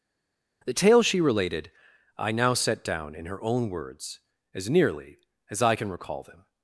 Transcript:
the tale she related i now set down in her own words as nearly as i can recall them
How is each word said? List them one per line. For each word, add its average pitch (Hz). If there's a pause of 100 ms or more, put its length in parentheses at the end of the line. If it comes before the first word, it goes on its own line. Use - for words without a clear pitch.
(640)
the 127
tale 220
she 185
related 92 (460)
i 101
now 120
set 117
down 78
in 82
her 92
own 117
words 71 (340)
as 95
nearly 85 (340)
as 104
i 117
can 110
recall 76
them 90 (200)